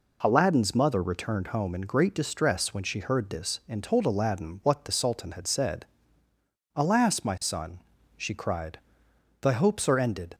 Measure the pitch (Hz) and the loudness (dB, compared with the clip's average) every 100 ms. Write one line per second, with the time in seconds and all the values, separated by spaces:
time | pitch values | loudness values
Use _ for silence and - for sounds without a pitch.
0 | _ _ 110 131 190 147 104 120 147 107 | _ _ 4 6 6 4 2 2 2 2
1 | 87 90 - 107 90 113 95 90 95 127 | -2 -4 -2 -4 -2 -4 -2 -4 -2 0
2 | 190 175 147 - 151 95 - 101 92 107 | 2 0 -6 0 0 0 -2 -4 -6 -6
3 | - 131 101 80 - - - 107 - 233 | -2 -2 -2 -6 -6 -8 -8 -8 0 0
4 | 180 101 110 95 80 95 143 143 - - | 2 0 0 -2 -6 0 2 2 -2 -2
5 | 127 117 - - 87 - 123 78 - _ | 0 -2 -8 -8 -4 0 0 -2 -10 _
6 | _ _ _ _ _ _ _ - 151 226 | _ _ _ _ _ _ _ 0 4 4
7 | 233 - 110 92 - 87 80 90 _ _ | 4 2 -2 -2 -4 -4 -8 -12 _ _
8 | _ _ - 101 - 85 80 - _ _ | _ _ -8 -4 -4 -4 -6 -12 _ _
9 | _ _ _ _ 139 120 196 208 - 131 | _ _ _ _ 0 4 2 2 0 2
10 | 123 92 85 | 2 -2 -8